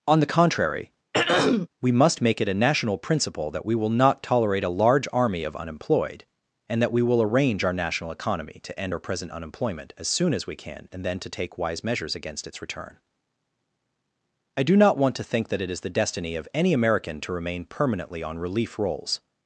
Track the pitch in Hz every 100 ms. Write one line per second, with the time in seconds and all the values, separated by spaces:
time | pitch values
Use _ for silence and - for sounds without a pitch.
0 | - 156 147 - 170 - 82 73 - _
1 | _ - - - 277 233 175 _ 127 123
2 | 156 - 117 110 101 98 123 151 117 95
3 | - 156 - - 78 78 104 113 110 117
4 | 135 - - 123 110 98 92 90 113 139
5 | - 123 123 90 78 78 82 78 - 147
6 | 78 73 _ _ _ _ _ 117 117 120
7 | 120 120 107 123 139 95 92 90 85 -
8 | 85 80 117 90 76 - - - 95 85
9 | - 90 90 85 80 - 120 80 69 -
10 | 87 - 175 104 - 78 - 71 - 92
11 | 92 92 - - 90 - 82 85 107 120
12 | 78 82 78 76 - - 82 - 82 -
13 | _ _ _ _ _ _ _ _ _ _
14 | _ _ _ _ _ - 135 196 202 139
15 | 135 - 117 117 113 - 92 90 95 95
16 | 104 - 82 82 78 147 185 139 113 104
17 | - 76 - 90 85 87 85 - 143 98
18 | 78 85 78 82 87 101 107 - 98 73
19 | - - _ _